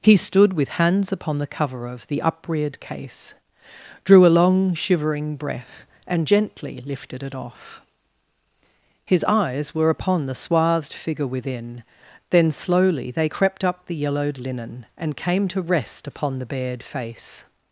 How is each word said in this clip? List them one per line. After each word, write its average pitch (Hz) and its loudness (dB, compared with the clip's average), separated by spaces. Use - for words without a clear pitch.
He 214 8
stood 190 4
with 151 0
hands 185 0
upon 165 -4
the 143 -2
cover 127 -4
of 123 -10
the 143 -2
upreared 151 -2
case, - -12
drew 190 10
a 165 8
long 185 4
shivering 151 -2
breath 139 -8
and 170 0
gently 139 0
lifted 135 -10
it 139 -10
off. - -14
His 175 2
eyes 147 0
were 160 2
upon 160 0
the 131 -4
swathed 165 0
figure 151 -4
within, 120 -8
then 165 6
slowly 175 0
they 160 0
crept 190 0
up 180 -2
the 175 -6
yellowed 143 -2
linen 123 -8
and 156 -4
came 190 -2
to 190 -4
rest 165 -2
upon 135 -4
the 127 -6
bared 127 -6
face. - -10